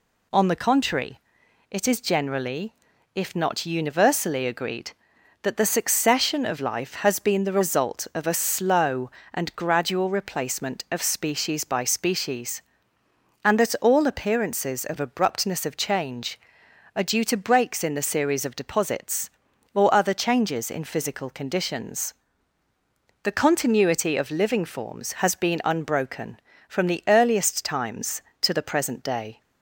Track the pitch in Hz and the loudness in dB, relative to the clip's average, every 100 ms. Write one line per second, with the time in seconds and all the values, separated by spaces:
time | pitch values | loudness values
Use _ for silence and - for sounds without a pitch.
0 | _ _ _ 196 190 170 - 269 - 147 | _ _ _ 2 2 2 4 4 2 -2
1 | - - _ _ _ _ _ 196 254 233 | -4 -12 _ _ _ _ _ -4 0 0
2 | - 165 139 135 127 139 214 _ _ _ | 0 0 0 -4 -4 -6 -8 _ _ _
3 | _ - 185 180 160 - 165 165 151 151 | _ -6 -4 -2 -2 -2 -2 -2 0 4
4 | 220 294 170 135 127 123 123 120 - - | 4 4 -2 -2 -2 -4 -6 -6 -12 -18
5 | _ _ _ _ 208 - 208 233 - - | _ _ _ _ -4 0 0 0 0 2
6 | 226 254 - 302 254 160 131 117 135 - | 4 4 2 0 -2 -2 -4 -4 -8 0
7 | 202 196 208 196 196 190 185 151 123 - | 2 2 0 2 2 2 2 2 0 -4
8 | - 165 160 170 - - 185 180 151 131 | -8 -4 -2 -2 -2 -2 2 4 4 0
9 | 127 - - - 170 - 170 170 170 185 | -6 -12 -10 -6 -6 -4 2 2 2 0
10 | 185 196 190 147 131 - 135 123 - 123 | 0 -2 -4 -6 -4 -4 -6 -8 -6 -4
11 | - - 156 143 - 151 - 127 123 - | -2 -2 -4 -2 -2 -4 -2 -2 0 0
12 | 175 185 - 123 117 - _ _ _ _ | 0 0 -4 -6 -8 -10 _ _ _ _
13 | _ _ _ _ 208 214 233 - 226 277 | _ _ _ _ 2 4 2 4 4 6
14 | 294 - 208 233 196 - 139 127 - 156 | 4 -2 -2 0 0 -4 -4 -6 -6 -6
15 | 143 - 180 - 196 180 151 - - 196 | -6 0 0 0 -2 -2 -4 -6 -2 0
16 | 143 123 - - _ _ _ _ - - | -2 -6 -8 -10 _ _ _ _ -8 -4
17 | 190 220 220 226 190 247 240 - 160 143 | 0 0 0 -2 4 2 2 -2 -2 -2
18 | - 156 143 139 139 - 139 214 196 113 | -2 0 0 0 -4 -8 -4 -2 0 -4
19 | - - - _ _ _ _ 202 202 208 | -4 -6 -6 _ _ _ _ 4 6 6
20 | 190 190 - 247 214 120 - 156 156 165 | 2 0 2 2 2 -2 -4 -8 -4 -4
21 | 147 - 131 - 139 185 - 127 - - | -4 -8 -10 -8 -4 -2 -2 -6 -6 -6
22 | - _ _ _ _ _ _ _ _ _ | -8 _ _ _ _ _ _ _ _ _
23 | _ _ 208 - 294 339 262 214 180 165 | _ _ -4 2 4 4 4 4 4 4
24 | 165 147 139 156 214 226 165 - 113 - | 0 0 -2 0 0 0 -2 -6 -10 -10
25 | - - 185 - 175 170 - 165 151 147 | -10 -2 -2 0 -2 0 -2 -2 0 -2
26 | 131 - 113 113 _ _ _ - 180 170 | -2 -8 -12 -14 _ _ _ -2 0 0
27 | - 214 240 220 - - - 143 117 - | 4 6 6 2 0 -4 -4 -4 -4 -6
28 | - - _ _ - 160 - 151 135 127 | -8 -8 _ _ 0 0 0 -2 -2 -6
29 | - 120 110 - _ _ | -4 -6 -6 -16 _ _